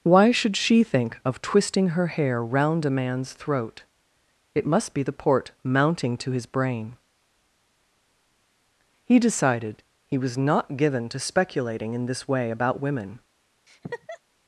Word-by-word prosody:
Why 190 +6 +8
should 230 -5 +1
she 230 +2 +6
think 120 - -2
of 125 -5 -3
twisting 200 -2 +2
her 175 +1 0
hair 135 -8 -1
round 145 +6 +1
a - - +2
man's 130 0 -3
throat? 130 -7 -5 0.7
It - - 0
must - - +1
be - - -1
the - - -5
port - - 0
mounting 135 -1 +1
to 130 - -6
his 125 -2 -4
brain, 120 -2 -4 2.1
he 250 - +9
decided 130 - 0 0.2
he 140 - -3
was 130 -1 -4
not 140 0 0
given 130 -5 0
to 135 +3 -8
speculating 120 -9 -2
in 120 +1 -4
this 130 +2 -6
way 130 -3 0
about 125 +3 -1
women. 125 -7 -5
130 Hz, 140 wpm, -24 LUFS, 120-155 Hz, 2.1 s, he